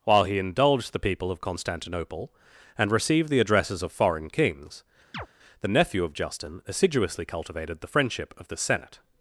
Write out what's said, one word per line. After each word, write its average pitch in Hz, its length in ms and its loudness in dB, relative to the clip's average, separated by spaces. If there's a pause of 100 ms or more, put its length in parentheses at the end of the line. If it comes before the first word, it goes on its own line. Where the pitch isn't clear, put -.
While 104 200 8
he 98 160 0
indulged 120 540 2
the 98 60 -4
people 92 320 -2
of 90 100 -6
Constantinople, 87 920 -6 (440)
and 104 140 2
received 156 380 2
the 139 100 4
addresses 98 440 2
of 82 80 -6
foreign 80 380 0
kings, 80 540 -2 (760)
the 98 80 -4
nephew 104 360 2
of 78 80 -6
Justin 80 540 -8
assiduously 107 580 2
cultivated 80 560 -8
the - 80 -12
friendship 127 500 -2
of - 120 -16
the - 80 -8
senate. - 420 -4 (220)